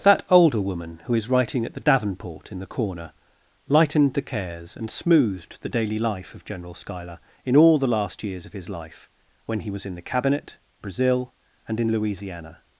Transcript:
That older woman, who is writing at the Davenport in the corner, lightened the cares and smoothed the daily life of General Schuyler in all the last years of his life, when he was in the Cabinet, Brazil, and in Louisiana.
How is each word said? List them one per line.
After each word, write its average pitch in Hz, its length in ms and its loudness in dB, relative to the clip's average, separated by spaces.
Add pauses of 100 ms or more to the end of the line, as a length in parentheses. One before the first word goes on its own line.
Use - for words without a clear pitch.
That 202 280 6
older 170 280 6
woman, 85 460 -4
who 120 80 0
is 113 160 0
writing 127 340 2
at - 120 -6
the - 40 -10
Davenport 104 720 -2
in 101 60 -8
the 92 80 -6
corner, 90 480 -6 (540)
lightened 147 480 4
the 147 80 -2
cares 87 520 -8
and 113 140 -8
smoothed 120 720 2
the - 80 -6
daily 110 300 -2
life 107 340 -4
of - 100 -16
General 90 300 -10
Schuyler 87 460 -10 (260)
in 127 100 2
all 160 220 8
the 135 100 0
last 104 360 -2
years 92 240 -8
of 87 60 -14
his 92 140 -10
life, 85 420 -12 (360)
when 110 140 -4
he 82 100 -6
was 98 160 -6
in 95 80 -6
the 87 80 -10
Cabinet, 139 560 -2 (200)
Brazil, 127 560 -2 (340)
and 110 120 -4
in 113 120 0
Louisiana. 95 680 -6 (200)